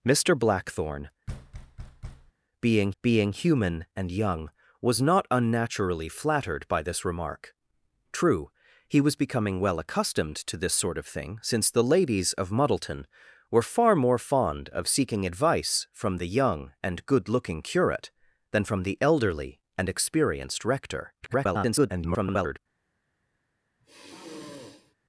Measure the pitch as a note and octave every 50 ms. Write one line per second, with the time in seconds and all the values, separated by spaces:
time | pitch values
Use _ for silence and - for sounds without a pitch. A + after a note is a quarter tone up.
0 | _ A2+ C#3 - - - - B2+ A#2 A2 G2+ F#2 - - - - E2 D2+ D2 C#2+
1 | D2 D2 _ _ _ - - - - - - - - - _ - - - - -
2 | - - - - - _ _ _ _ _ _ _ - A#2 A2+ G#2+ G2 G2 G2 _
3 | - B2 A#2 A2 G#2 G2+ G2 - - F3 D#3 B2+ G2+ F2+ E2+ D#2+ E2 _ _ -
4 | F#2+ F2 F2 G2+ A2 G2+ F2 D#2+ D#2 D#2 _ _ _ _ _ _ - A#2+ A#2+ G#2+
5 | C3 D3+ F3+ G3 - _ B2 B2+ A#2+ A2+ A#2 A#2 A#2 A2+ - - G2+ F2+ F2 D#2+
6 | D#2+ D#2+ - - - D3+ D#3 C#3+ - - D#2 C#2 - _ F#2 E2 D2+ F2 E2+ -
7 | - F#2+ E2+ E2+ E2 D2+ D2+ - - - _ _ _ _ _ _ _ _ _ _
8 | _ _ - - F3 E3+ A#2 E2 D2 - _ _ _ _ _ _ _ _ - C#3+
9 | C#3 D3+ C#3+ - C#3+ - - A#2+ G#2+ G2+ F#2+ F2+ G2 G2+ F2 D#2+ - - - G3+
10 | G#3+ - - - E2+ D2+ D2+ - - - - E2+ F2+ F2+ - - - F#2 D#2 D#2
11 | D2 - - - C#2 D2+ G2+ A2+ - - B2 A2+ G2+ - - A#2+ A#2 B2 D#3 F#3+
12 | F#3 C3 A2 F#2+ F2+ - - - F#2+ F2+ G#2 A#2+ C#3+ C3+ G#2 E2+ - - D#2 C#2
13 | - _ _ - - - - _ _ _ - A#2 A2+ - - - A#3 A3+ G#3 D#3
14 | B2+ B2 B2+ A#2 - - C#3+ C3+ A#2 E2+ C#2+ C#2+ C#2 - - - F2+ - - -
15 | C3 - A#2 G2+ F#2+ F2+ F2 F2+ C#3+ E3+ D3 E2+ C#2+ - - - - _ _ -
16 | - G#2 F#2 F2+ F2+ E2+ G2 C3 C3+ A#2+ F2+ D2 C#2 C#2 _ _ - F#2+ F2+ E2+
17 | _ - C3+ B2 F2+ - A2 B2+ - - E2+ D#2 - - - F3 F3+ G#2+ C2 -
18 | - - _ _ _ _ _ _ _ _ - G#2+ G2+ - A2 F#2+ F2+ G2 - _
19 | - D3 E3 D3+ A#2 G2 E2 D2 C#2 C2 C2+ _ _ _ _ - F#2+ F#2 - -
20 | - - - D#3+ D3+ G#2+ D#2+ C2+ C2+ C2+ - - - G#2 C3+ C3+ - - - C2+
21 | - - _ _ - - - C3 C#3 G2 F#2 G2+ G#2+ A#2 G#2+ C#3+ C#3 G2+ F#2 F2+
22 | E2 E2+ F2 - G2 G2 G2 G2 F2+ D2+ C2+ - _ _ _ _ _ _ _ _
23 | _ _ _ _ _ _ _ _ _ _ _ _ _ _ _ _ _ _ - -
24 | - - - - - E3 D#3 D#3 D3+ D3+ C#3+ C#3 B2 G#2 - - _ _ _ _
25 | _